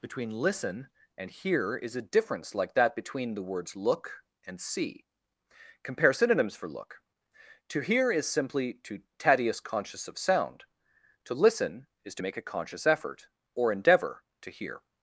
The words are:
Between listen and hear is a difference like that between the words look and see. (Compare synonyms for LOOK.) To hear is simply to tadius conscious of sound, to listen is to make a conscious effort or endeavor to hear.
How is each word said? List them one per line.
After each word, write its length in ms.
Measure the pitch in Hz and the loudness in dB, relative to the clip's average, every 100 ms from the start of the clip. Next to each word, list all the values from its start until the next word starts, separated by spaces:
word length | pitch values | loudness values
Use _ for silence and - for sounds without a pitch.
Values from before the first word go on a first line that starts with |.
Between 300 | 120 - 113 | -10 -8 -6
listen 580 | 110 165 202 101 98 135 _ _ - | -2 -2 -2 -6 -6 -14 _ _ -14
and 120 | 92 | -12
hear 480 | - 190 160 95 123 | -8 0 0 0 -4
is 180 | 113 | -6
a 60 | 123 | -8
difference 540 | 110 214 220 101 - | 0 0 2 -8 -4
like 180 | 101 90 | -4 0
that 220 | - 120 | 4 4
between 400 | 113 - 135 120 | 2 -8 -6 -6
the 80 | 104 | -6
words 320 | 92 92 87 | -4 -6 -6
look 480 | 98 104 - - - _ _ - | -2 0 0 -4 -16 _ _ -16
and 120 | 92 | -12
see. 460 | - - 160 - _ _ _ _ _ - - _ | -8 -6 -6 -8 _ _ _ _ _ -20 -20 _
(Compare 300 | - 123 156 | -14 4 4
synonyms 420 | - 240 190 107 | 6 4 4 2
for 120 | - 87 | -2 -10
LOOK.) 360 | 64 - - _ _ _ _ - - _ | -10 -12 -20 _ _ _ _ -20 -20 _
To 120 | 151 | -6
hear 300 | 127 240 254 | 0 2 4
is 160 | 170 139 | 0 0
simply 460 | - 135 143 127 | 0 0 -2 -2
to 300 | - - 101 _ _ | -6 -12 -12 _ _
tadius 420 | 160 131 117 107 | 4 6 4 -2
conscious 460 | - 107 101 - - | -4 -4 -4 -12 -12
of 100 | - | -4
sound, 460 | - 185 71 - - _ _ _ _ _ | 2 2 2 -8 -20 _ _ _ _ _
to 100 | - | -8
listen 500 | - 214 - 85 101 135 _ | 4 4 4 -4 -4 -20 _
is 120 | 101 | -14
to 80 | - | -6
make 160 | 95 117 | -6 -6
a 60 | |
conscious 440 | - 95 85 85 156 | -6 -6 -6 -2 2
effort 400 | 156 - 69 - _ _ - | 2 -2 -12 -20 _ _ -2
or 160 | 120 | 0
endeavor 500 | 101 101 180 73 60 _ _ | 4 6 6 4 -10 _ _
to 80 | - | -20
hear. 320 | - 87 - _ _ | -10 -10 -10 _ _